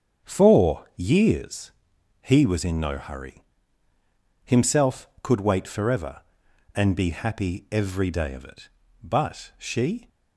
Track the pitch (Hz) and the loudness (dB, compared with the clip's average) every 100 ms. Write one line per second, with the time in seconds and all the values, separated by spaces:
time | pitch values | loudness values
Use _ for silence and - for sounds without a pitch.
0 | _ _ - - 208 180 85 69 - - | _ _ -14 4 6 8 4 0 -10 -8
1 | 90 175 214 71 - - - _ _ _ | 2 4 4 0 -4 -16 -18 _ _ _
2 | _ _ - 135 123 85 87 80 78 69 | _ _ 2 4 4 0 -2 -2 -4 -6
3 | - 69 67 - _ _ _ _ _ _ | -10 -14 -14 -20 _ _ _ _ _ _
4 | _ _ _ _ - 123 120 151 135 - | _ _ _ _ 2 2 4 2 0 -2
5 | - _ - 117 101 110 - - 107 123 | -20 _ -2 0 2 0 -2 -6 -4 -4
6 | 73 - _ _ _ _ _ - 101 92 | -6 -14 _ _ _ _ _ 0 0 2
7 | 90 76 113 - 95 92 _ 107 98 92 | -2 -2 -6 -4 -6 -6 _ -4 -4 -2
8 | 95 85 76 65 62 - - _ _ _ | -2 -2 -6 -8 -16 -20 -20 _ _ _
9 | 92 127 151 - - _ - - 185 240 | -2 -2 -2 -8 -20 _ -8 -4 -4 -6
10 | - _ _ | -12 _ _